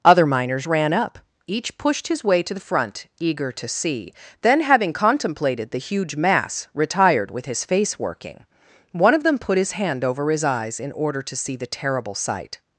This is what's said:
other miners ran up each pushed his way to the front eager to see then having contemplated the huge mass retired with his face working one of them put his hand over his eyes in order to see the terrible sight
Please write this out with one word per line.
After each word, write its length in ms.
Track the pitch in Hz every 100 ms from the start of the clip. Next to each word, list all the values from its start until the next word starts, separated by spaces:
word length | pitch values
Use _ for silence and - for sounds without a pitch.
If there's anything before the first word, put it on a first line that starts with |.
other 220 | 175 180
miners 420 | 156 131 123 131 147
ran 280 | 156 151
up 240 | 180 233 - _ _ -
each 300 | 214 - -
pushed 300 | 285 294 -
his 160 | 330
way 180 | 202 180
to 100 | 175
the 60 | 190
front 480 | - 165 113 - - _
eager 320 | 170 151 135
to 160 | 120 117
see 460 | - 170 127 87 - - _
then 200 | 220 294
having 320 | 285 262 196
contemplated 760 | 147 214 285 185 147 147 120 113
the 60 | 131
huge 380 | - 196 170 143
mass 520 | 175 170 - - -
retired 580 | 139 151 180 190 131 98
with 140 | 120 131
his 200 | 117 -
face 320 | 185 208 -
working 480 | 104 85 - - - _ _ _ _
one 220 | 175 196
of 100 | 311
them 140 | 311 277
put 200 | - 185
his 140 | 196
hand 320 | 185 190 131
over 260 | 127 131 147
his 140 | 156
eyes 360 | 151 123 110 113
in 120 | 139
order 300 | - 151 139
to 140 | 135 131
see 200 | - 127
the 100 | 127
terrible 480 | - 139 131 117
sight 460 | 98 - 98 73 - _